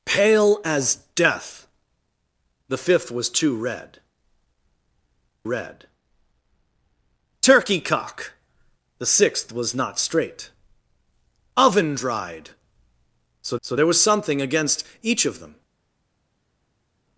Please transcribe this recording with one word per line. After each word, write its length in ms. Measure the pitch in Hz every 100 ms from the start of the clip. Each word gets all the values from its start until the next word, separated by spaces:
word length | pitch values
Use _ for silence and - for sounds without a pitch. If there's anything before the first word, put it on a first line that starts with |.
'Pale 580 | - - 208 214 208 208
as 300 | 165 147 131 - _
death!' 520 | - 165 135 - - _ _ _ _ _ _ _ _ _ _ _
The 100 | 131
fifth 340 | - 175 -
was 180 | 120 113
too 260 | - 156
red 440 | 113 120 85 - _ _ _ _ _ _ _ _ _ _ _ _ _ _ _
red. 440 | 110 120 82 - - _ _ _ _ _ _ _ _ _ _ _ _ _ _ _
'Turkey 400 | - 262 - 185
cock!' 520 | - 139 - - - _ _ _ _ _ _ _
The 80 | 123
sixth 460 | - 190 - -
was 220 | 117 117
not 240 | 123 113 -
straight. 520 | - 165 127 - - _ _ _ _ _ _ _ _ _ _ -
'Oven 380 | 262 196 160
dried!' 560 | 135 127 113 87 82 - _ _ _ _ _ _ _ _ _
So 160 | - 120
so 160 | -
there 120 | 127 160
was 140 | 165
something 400 | 214 214 - 139
against 440 | 135 156 151 - - -
each 220 | 220 233
of 160 | 139 -
them. 160 | 80 - _ _ _ _ _ _ _ _ _ _ _ _ _ _ _